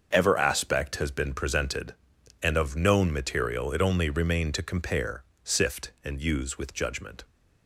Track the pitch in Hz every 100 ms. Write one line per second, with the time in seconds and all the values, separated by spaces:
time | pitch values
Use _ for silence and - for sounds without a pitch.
0 | _ 92 92 85 71 - - 69 73 -
1 | 73 69 71 67 71 78 69 65 64 -
2 | _ _ _ _ 82 78 73 76 95 101
3 | 90 73 65 - 60 62 67 78 95 90
4 | 80 73 85 85 78 78 85 90 - 78
5 | 57 - _ _ - - - - - _
6 | 71 69 80 73 65 - 69 - 62 -
7 | - - - _ _ _